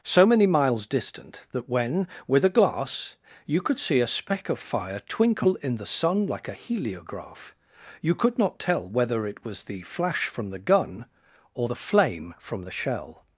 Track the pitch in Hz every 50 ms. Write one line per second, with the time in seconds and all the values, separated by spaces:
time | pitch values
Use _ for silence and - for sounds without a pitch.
0 | _ - - 180 185 220 240 226 202 190 175 151 139 131 120 110 104 _ - 123
1 | - - - - 131 - - - - _ - 127 120 - 123 123 120 117 147 185
2 | 190 - - - - - 135 139 160 190 180 240 208 - - 104 139 - - -
3 | - - - _ _ _ - - _ - 143 185 185 - 277 - - - 143 123
4 | 120 117 - - - - 196 - - - 139 - - - - 107 95 95 98 101
5 | _ - - - 226 240 220 - 208 190 190 - - 135 123 107 101 - - -
6 | - 170 190 208 208 170 107 98 - - 101 - - - 240 214 143 107 92 87
7 | 85 - 101 90 76 80 80 - - - _ _ _ _ _ - - - - -
8 | - 156 165 - - 240 240 - 214 175 - _ - - 175 113 90 92 104 123
9 | 123 117 120 113 107 104 101 - _ 113 101 - - - 101 92 90 - - -
10 | 170 180 - - - - - - 107 98 95 92 98 - 190 190 - - 90 107
11 | 131 _ _ _ _ _ _ _ _ _ _ - 120 117 120 - - - - 208
12 | 180 123 90 80 80 87 85 _ - - 120 98 90 90 - - - 139 123 95
13 | 71 69 - - _ _ _